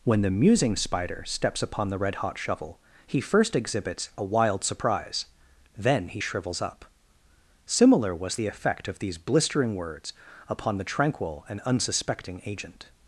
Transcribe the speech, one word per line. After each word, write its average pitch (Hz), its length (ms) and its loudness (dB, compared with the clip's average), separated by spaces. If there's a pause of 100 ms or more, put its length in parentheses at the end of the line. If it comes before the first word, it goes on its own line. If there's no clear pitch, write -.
When 110 180 4
the 98 100 2
musing 123 440 4
spider 87 520 -4
steps - 340 -2
upon 107 280 -2
the 95 100 -2
red 98 160 0
hot - 240 -6
shovel, - 400 -6 (260)
he 139 160 0
first 214 340 2
exhibits 101 640 -4
a 110 60 -4
wild 101 400 2
surprise, - 640 -2 (520)
then 110 300 2
he 104 140 -10
shrivels 90 420 -4
up. - 240 -8 (800)
Similar 156 500 6
was 92 220 -4
the 107 140 -2
effect - 400 -4
of 98 100 -8
these 92 200 -4
blistering 120 580 2
words 82 360 -8 (380)
upon 107 280 -2
the 95 60 -2
tranquil 90 640 -2
and 101 120 -8
unsuspecting 110 840 -2
Agent. 92 440 -10 (200)